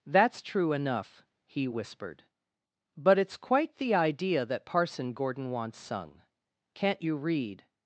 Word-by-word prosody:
That's 210 +6 +5
true 175 -7 0
enough," 130 -7 -3 0.2
he 140 -2 -3
whispered." 115 -3 -8 0.7
But 190 +6 +7
it's 195 -1 -1
quite 290 +4 +2
the 250 -8 +1
idea 160 -3 +2
that - - -4
Parso'n 160 -8 0
Gordon 135 0 -4
wants 115 -2 -5
sung. 80 -10 -9 0.5
Can't 200 -2 0
you 160 -1 0
read 140 - -3
150 Hz, 140 wpm, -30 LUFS, 125-190 Hz, 0.7 s, But